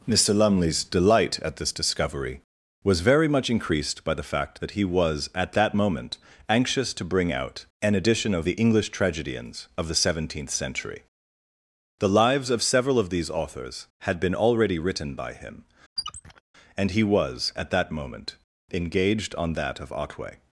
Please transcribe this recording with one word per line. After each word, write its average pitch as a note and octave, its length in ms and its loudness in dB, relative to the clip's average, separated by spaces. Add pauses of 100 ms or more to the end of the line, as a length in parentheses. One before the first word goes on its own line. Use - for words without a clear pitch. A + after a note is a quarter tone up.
Mister G#2+ 260 4
Lumley's F#2+ 500 4
delight G2 580 4
at D2+ 160 -8
this - 140 -4
discovery, C#2 720 -4 (420)
was F#2+ 180 4
very C#3+ 260 6
much C#3+ 240 0
increased D#2+ 520 -2
by D#2+ 120 -2
the D2 140 -10
fact C#2+ 300 -6
that D#2 120 -8
he G2+ 120 -2
was E2+ 520 0
at F2+ 180 -4
that G#2 240 2
moment F#2 420 -2 (320)
anxious B2 440 0
to - 120 -8
bring F2 280 0
out C2 320 -6 (180)
an G#2 120 2
edition G#2+ 380 2
of E2+ 140 0
the - 80 0
English A2 380 4
Tragedians C2 800 -4 (100)
of E2+ 100 -4
the D#2+ 60 -4
seventeenth D#2 560 -2
century. - 540 -8 (960)
The G2+ 100 4
lives A#2+ 400 4
of A#2 120 2
several B2+ 380 2
of F#2+ 80 0
these E2+ 220 -2
authors D#2 580 -8 (140)
had F#2 180 -2
been F2+ 160 0
already A2 420 2
written D#2 360 -4
by B1 180 -8
him, - 320 -16 (1120)
and G2 140 0
he A2 120 4
was D#2+ 540 2
at D#2 140 -8
that F2+ 200 0
moment C2+ 460 -10 (340)
engaged F#2+ 640 0
on E2 180 -2
that D2 280 -6
of D2 100 -12
Otway. B1 460 -10 (200)